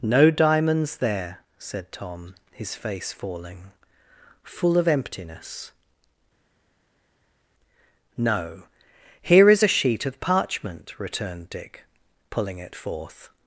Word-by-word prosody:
"No 130 +8 +6
diamonds 155 -1 +2
there," 100 -6 -4 0.2
said 95 -2 -10
Tom, 90 -1 -12 0.2
his - - -9
face - - -7
falling. 90 0 -11 0.7
"Full 175 0 0
of 175 - 0
emptiness." 95 - -4 2.4
"No, 100 -9 -3 0.6
here 195 +4 +9
is 210 0 +8
a 210 - +6
sheet 130 -8 +1
of 135 -1 -6
parchment," 165 - -3
returned 85 -1 -7
Dick, - - -13 0.4
pulling 95 -5 -5
it 90 - -14
forth. - - -10
110 Hz, 100 wpm, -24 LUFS, -, 2.4 s, here